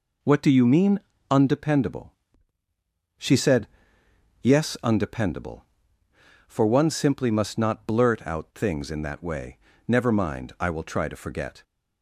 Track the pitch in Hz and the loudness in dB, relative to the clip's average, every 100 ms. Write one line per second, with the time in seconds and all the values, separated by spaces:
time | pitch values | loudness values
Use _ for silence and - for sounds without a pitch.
0 | _ _ - 143 156 131 120 151 196 196 | _ _ 0 2 4 4 6 4 4 0
1 | _ _ _ 135 139 143 - 147 101 64 | _ _ _ 2 4 0 0 0 0 -6
2 | - _ _ _ _ _ _ _ _ _ | -16 _ _ _ _ _ _ _ _ _
3 | _ _ - 135 - 127 104 _ _ _ | _ _ 0 2 4 2 0 _ _ _
4 | _ _ _ _ 117 143 160 - 120 107 | _ _ _ _ 2 2 2 -6 -2 0
5 | 104 - 98 64 60 57 _ _ _ _ | -2 -4 -4 -4 -12 -16 _ _ _ _
6 | _ _ _ _ _ - 107 127 160 - | _ _ _ _ _ -2 2 2 2 0
7 | 147 135 127 107 101 - 110 107 - 110 | -2 0 0 0 -2 -2 -2 -4 -4 0
8 | 123 110 - 80 - - 110 76 71 76 | 2 0 -6 -8 -10 -4 -4 -2 -6 -8
9 | 76 71 85 76 64 - _ _ - 123 | -8 -8 -8 -8 -10 -18 _ _ -2 0
10 | 120 104 87 65 64 - 87 80 80 - | 0 0 -2 -6 -12 -6 -6 -6 -6 -6
11 | 76 71 78 73 65 - _ _ _ _ | -6 -8 -12 -10 -10 -14 _ _ _ _